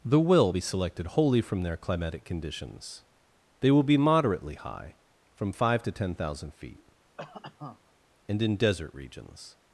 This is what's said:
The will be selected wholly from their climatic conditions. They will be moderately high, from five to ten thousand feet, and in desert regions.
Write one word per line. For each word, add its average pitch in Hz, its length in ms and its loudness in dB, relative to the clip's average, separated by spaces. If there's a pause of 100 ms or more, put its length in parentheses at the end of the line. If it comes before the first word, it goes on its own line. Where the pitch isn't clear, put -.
The 131 160 4
will 160 320 6
be 90 120 0
selected 90 580 -4
wholly 131 220 4
from 95 220 -4
their 82 140 -4
climatic 85 460 -4
conditions. 76 800 -10 (560)
They 135 140 4
will 143 100 6
be 143 140 4
moderately 139 580 2
high, - 400 -14 (400)
from 101 160 -4
five 117 320 0
to 104 80 -4
ten 90 240 -4
thousand 76 400 -8
feet, - 280 -18 (1400)
and 104 140 -2
in 107 140 0
desert 95 360 0
regions. - 640 -18 (160)